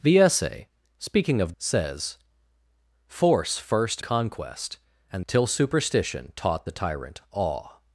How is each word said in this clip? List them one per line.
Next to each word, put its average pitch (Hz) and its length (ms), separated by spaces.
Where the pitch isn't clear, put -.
The 165 140
Essay, 180 500
speaking 151 440
of 85 180
Says: 73 580
"Force 143 540
first - 440
conquest, 107 760
and 92 160
Till 123 180
superstition 131 920
taught 85 280
the - 80
tyrant 78 500
awe. 85 460